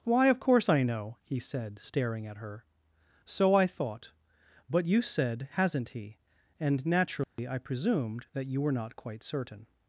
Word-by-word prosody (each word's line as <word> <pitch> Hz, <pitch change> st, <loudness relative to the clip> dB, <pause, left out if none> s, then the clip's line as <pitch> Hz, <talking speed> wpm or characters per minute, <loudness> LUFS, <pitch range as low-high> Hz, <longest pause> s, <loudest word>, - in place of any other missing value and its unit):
"Why, 245 Hz, +3 st, +5 dB
of 260 Hz, -2 st, +6 dB
course 250 Hz, -5 st, +5 dB
I 155 Hz, -7 st, +6 dB
know," 115 Hz, -2 st, -2 dB
he 135 Hz, -, -4 dB
said, 115 Hz, -5 st, -6 dB
staring 115 Hz, -3 st, -3 dB
at 105 Hz, -1 st, -11 dB
her. 105 Hz, 0 st, -12 dB, 0.6 s
"So 195 Hz, 0 st, +3 dB
I 190 Hz, -1 st, +7 dB
thought, 120 Hz, -, -7 dB, 0.6 s
but 175 Hz, +1 st, +2 dB
you 210 Hz, +7 st, +4 dB
said 135 Hz, -, -2 dB
'hasn't 165 Hz, -11 st, 0 dB
he?' 110 Hz, -4 st, -12 dB, 0.4 s
And 140 Hz, -3 st, 0 dB
naturally 165 Hz, -8 st, 0 dB
I 130 Hz, +1 st, -4 dB
presumed 125 Hz, -, -2 dB
that 135 Hz, -1 st, -5 dB
you 135 Hz, +1 st, -2 dB
were 150 Hz, 0 st, +1 dB
not 120 Hz, -1 st, -4 dB
quite 110 Hz, -2 st, -12 dB
certain." 120 Hz, -6 st, -6 dB
130 Hz, 170 wpm, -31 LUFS, 115-170 Hz, 0.6 s, I